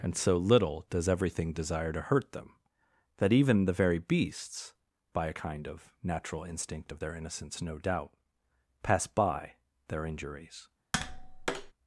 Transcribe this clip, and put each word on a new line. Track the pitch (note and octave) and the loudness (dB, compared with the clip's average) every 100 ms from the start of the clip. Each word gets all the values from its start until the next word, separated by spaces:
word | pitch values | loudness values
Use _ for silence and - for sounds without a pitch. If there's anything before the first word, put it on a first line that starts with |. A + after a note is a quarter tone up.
And | F2 D#2+ | -2 2
so | - F2+ | 4 4
little | F#2 A#2+ F2+ D2+ - | 6 6 6 -4 -4
does | F2+ E2+ | 0 2
everything | F2+ F2+ - E2 | 2 0 0 -2
desire | D#2+ D#2 D#2+ D#2+ | -2 -2 -2 -2
to | D#2+ | -4
hurt | - C#3 - | 2 0 0
them, | - - _ _ _ _ _ _ _ | -14 -14 _ _ _ _ _ _ _
that | G2 | 4
even | B2 C#3 G#2+ | 6 6 6
the | F#2 | 4
very | F2 F#2 E2+ | 4 2 2
beasts, | - E3+ E2+ - - - - _ _ _ _ | 2 0 0 -4 -14 -14 -14 _ _ _ _
by | F2 D#2+ | -4 -4
a | |
kind | D#2 E2+ D2+ D2+ | -4 -8 -6 -10
of | D#2+ - _ | -12 -18 _
natural | F2+ D#2+ - - | -4 -4 -4 -8
instinct | F2+ E2 - D#2+ - | -8 -10 -8 -10 -10
of | C#2+ | -8
their | D#2 | -8
innocence | E2 D#2+ - D2 - | -8 -10 -10 -10 -8
no | E2+ D#2 | -6 -4
doubt, | F#2+ F2+ C#2+ _ _ _ _ _ _ _ | -2 -2 -4 _ _ _ _ _ _ _
pass | - G2 - | 2 2 4
by | - G2 D2 D2+ _ _ _ - | 2 2 2 -8 _ _ _ -8
their | D#2 | -4
injuries. | D#2+ D#2 C#2+ C#2+ D#2+ - - _ _ - - - - - - - - _ | -4 -6 -8 -10 -16 -20 -20 _ _ -2 -2 -8 -12 -6 -4 -4 -10 _